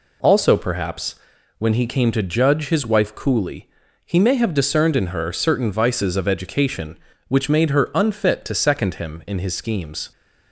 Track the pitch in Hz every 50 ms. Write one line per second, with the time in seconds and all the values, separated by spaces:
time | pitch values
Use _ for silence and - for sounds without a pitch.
0 | _ _ _ _ 131 143 196 208 - - 110 95 - 95 85 90 85 82 - -
1 | - - - _ _ _ _ _ _ _ _ _ 110 113 110 120 123 117 - 135
2 | 123 117 110 113 98 90 92 113 127 139 147 156 151 - 170 151 123 107 110 107
3 | 107 104 - - - 143 127 113 95 85 69 - - _ _ _ _ _ _ _
4 | _ _ - 170 202 233 277 247 240 196 156 143 135 - - 156 156 165 151 123
5 | 98 87 92 85 82 85 - - - 160 143 107 127 110 90 107 113 123 117 -
6 | 104 92 87 95 87 98 98 87 95 - - 139 143 131 - - 80 76 78 -
7 | - _ _ _ _ _ 127 135 135 - 151 156 165 151 139 143 131 - - 156
8 | 208 220 202 - - 180 107 - - - 104 - - 147 143 - - 95 - -
9 | 87 80 76 85 - - 101 92 92 92 - - - 113 110 98 85 76 76 -
10 | - - _ _ _ _ _ _ _ _